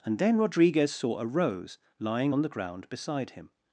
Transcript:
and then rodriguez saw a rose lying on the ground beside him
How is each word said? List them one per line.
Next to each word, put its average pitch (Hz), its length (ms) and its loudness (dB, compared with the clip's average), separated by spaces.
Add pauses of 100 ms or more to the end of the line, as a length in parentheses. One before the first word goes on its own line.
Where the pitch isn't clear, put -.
and 110 140 -2
then 220 200 2
rodriguez 170 540 4
saw 117 280 -2
a 117 60 -4
rose 117 520 -2 (220)
lying 120 340 0
on 139 120 2
the 156 60 -2
ground 92 400 -8
beside 135 420 -6
him 80 200 -18 (220)